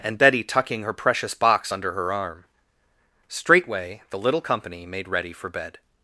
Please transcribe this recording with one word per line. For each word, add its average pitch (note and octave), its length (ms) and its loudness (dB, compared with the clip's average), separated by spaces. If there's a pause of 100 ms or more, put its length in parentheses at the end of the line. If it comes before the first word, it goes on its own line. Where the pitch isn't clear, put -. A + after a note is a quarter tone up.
And A2 140 -6
Betty C3+ 260 8
tucking B2+ 380 -2
her G#2 120 -6
precious - 420 -2
box A2+ 360 4
under F#2+ 220 -4
her F2+ 200 -2
arm, F2+ 340 -6 (800)
straightway G#2+ 840 0
the G2 80 -8
little C3 220 0
company F2 460 -4
made F#2+ 240 -8
ready F2 240 -2
for - 160 -10
bed. E2 280 -10 (260)